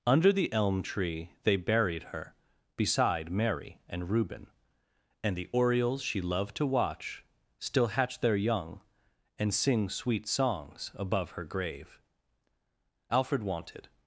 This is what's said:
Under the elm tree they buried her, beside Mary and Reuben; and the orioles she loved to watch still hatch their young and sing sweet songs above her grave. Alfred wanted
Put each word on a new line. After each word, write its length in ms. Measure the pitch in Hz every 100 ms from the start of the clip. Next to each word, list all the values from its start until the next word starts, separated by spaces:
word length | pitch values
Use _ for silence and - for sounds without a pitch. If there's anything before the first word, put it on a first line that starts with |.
| -
Under 260 | 143 185
the 180 | 196 170
elm 320 | 110 101 95
tree 520 | - - 87 82 82 _
they 140 | - 98
buried 480 | 90 110 101 82
her, 300 | - 80 - _ _ _ _
beside 560 | - 107 - 117 82 82
Mary 520 | 95 113 78 - - -
and 220 | 90 87
Reuben; 420 | 113 98 - - _ _ _ _ _ _ _
and 140 | 107 90
the 140 | 90
orioles 540 | 123 123 123 120 135
she 180 | - 101
loved 340 | 87 90 101 -
to 100 | 143
watch 580 | 131 92 80 - - _ _ _ _
still 300 | - 131 117
hatch 320 | 131 123 -
their 160 | 117 101
young 460 | 104 107 82 87 _ _ _ _ _ -
and 120 | 107
sing 380 | 95 - 117 98
sweet 380 | - - 110 -
songs 640 | - 131 87 73 - -
above 380 | - 95 98 87
her 120 | -
grave. 560 | 82 92 90 71 78 - _ _ _ _ _ _ _ _ _ _ _
Alfred 320 | 123 131 139
wanted 460 | 101 85 - - - _